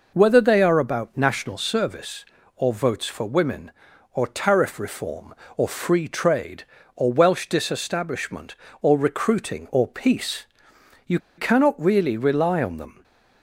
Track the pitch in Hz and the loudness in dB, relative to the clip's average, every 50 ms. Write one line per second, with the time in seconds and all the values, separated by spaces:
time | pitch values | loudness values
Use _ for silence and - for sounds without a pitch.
0 | _ _ _ 170 202 214 226 247 220 240 220 196 196 175 165 160 139 117 131 120 | _ _ _ 4 4 6 6 6 6 6 4 4 4 4 4 2 2 0 -2 -4
1 | 110 - _ 131 135 135 - - - 120 98 - - - - 226 202 127 - - | -4 -6 _ 0 0 0 0 -2 -8 -10 -10 -8 -6 -4 -2 -2 -2 -2 -6 -10
2 | - - - - - _ _ _ _ _ _ - 131 127 117 107 135 123 107 - | -14 -16 -16 -18 -20 _ _ _ _ _ _ -2 -2 -2 0 2 0 0 0 -2
3 | - - - - 117 107 123 175 170 135 92 76 80 - _ _ - - - _ | -8 -12 -8 -8 -8 -2 0 0 0 0 -4 -6 -12 -18 _ _ -20 -20 -20 _
4 | _ _ _ 135 123 - _ - - 202 202 190 143 - - - 104 - - - | _ _ _ -4 -4 -4 _ -4 0 2 2 2 2 0 -2 -10 -10 -10 -10 -10
5 | - 82 73 82 - - - _ - - - - 123 - - - - - 175 175 | -10 -10 -10 -12 -14 -20 -20 _ -20 -10 -2 -2 -2 -2 -2 -8 0 0 0 0
6 | 160 - - - - 175 156 120 80 85 92 - - _ _ - _ _ _ - | 0 -4 -8 0 2 2 2 2 -2 -10 -14 -18 -20 _ _ -20 _ _ _ -2
7 | 135 123 120 139 170 180 180 - - _ - 156 - - 143 - - - - 170 | -2 0 4 6 6 6 4 0 -4 _ -2 -2 -2 -2 -6 -8 -6 -6 -6 -6
8 | 170 165 131 - - - - 78 78 78 - _ - - - _ - 147 147 143 | -6 -6 -8 -8 -8 -10 -10 -14 -14 -16 -20 _ -20 -20 -14 _ 4 4 4 4
9 | 139 143 - - - - 226 190 - - - 78 82 - - 127 117 - _ - | 4 0 0 0 0 0 0 0 -2 -6 -10 -10 -10 -2 0 0 0 0 _ -2
10 | - 139 120 110 - - - - - _ _ _ _ _ _ _ _ _ _ _ | 0 0 0 0 -2 -8 -10 -10 -14 _ _ _ _ _ _ _ _ _ _ _
11 | _ - 175 - _ _ _ _ - - 226 262 285 285 - - 151 180 214 202 | _ -4 -4 -4 _ _ _ _ -2 2 2 4 4 2 2 2 0 2 2 2
12 | 180 143 110 113 127 143 143 147 160 175 180 165 127 92 85 78 73 65 - - | 0 0 -2 0 0 0 2 2 0 0 0 0 -2 -2 -4 -10 -12 -16 -18 -20
13 | _ _ _ _ _ _ _ _ | _ _ _ _ _ _ _ _